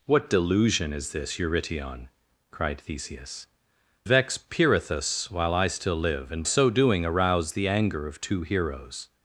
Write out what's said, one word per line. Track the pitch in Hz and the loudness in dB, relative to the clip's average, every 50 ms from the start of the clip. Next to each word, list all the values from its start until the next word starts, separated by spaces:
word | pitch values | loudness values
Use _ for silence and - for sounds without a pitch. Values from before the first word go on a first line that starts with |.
| _ | _
"What | - 143 143 - - | 4 2 2 4 4
delusion | 107 92 87 87 92 104 113 113 - - 85 76 73 | 2 2 4 4 4 4 4 4 2 0 -2 -4 -4
is | 73 73 - | -6 -8 -6
this, | - 78 71 - - | -6 -8 -6 -6 -6
Eurytion," | - 90 80 85 82 - - 82 76 69 65 64 64 62 - _ _ _ _ _ _ _ _ | -4 -2 0 0 -2 -2 -4 -6 -6 -6 -8 -10 -12 -16 -18 _ _ _ _ _ _ _ _
cried | - - 82 76 73 - | -6 -4 -4 -4 -4 -6
Theseus, | _ - 78 73 - - 73 64 65 - - - - _ _ _ _ _ _ _ _ _ _ _ _ | _ -12 -10 -10 -10 -12 -12 -14 -14 -14 -16 -16 -16 _ _ _ _ _ _ _ _ _ _ _ _
"vex | 98 127 131 127 - - | 4 4 4 4 2 -6
Pirithous | - _ _ - - 170 147 110 82 - - 85 73 - - - - - - | -10 _ _ 0 2 4 6 4 4 2 -2 -4 -4 -2 -4 -4 -4 -6 -6
while | 95 87 85 85 85 | -2 -2 0 2 2
I | 90 95 | 2 0
still | 90 - - - 98 85 | 0 -2 -4 -4 -2 -2
live, | 82 82 85 76 67 67 69 | 0 0 0 -2 -2 -6 -8
and | 82 82 | -8 -6
so | 80 - - 143 139 127 | -4 0 4 4 4 4
doing | 104 127 135 131 101 87 85 | 6 4 4 4 4 2 0
arouse | 82 82 92 92 90 90 87 80 78 | 0 2 2 2 4 2 2 0 -2
the | - 101 98 95 | -4 -2 0 0
anger | 98 107 107 101 90 78 73 | 2 2 2 0 0 -4 -6
of | 76 76 - | -8 -8 -10
two | - - 104 92 | -6 -4 -4 -4
heroes?" | 85 - 101 92 85 78 69 69 69 67 - - - _ _ _ | -2 -2 -2 -2 0 -2 -4 -8 -12 -14 -16 -16 -16 _ _ _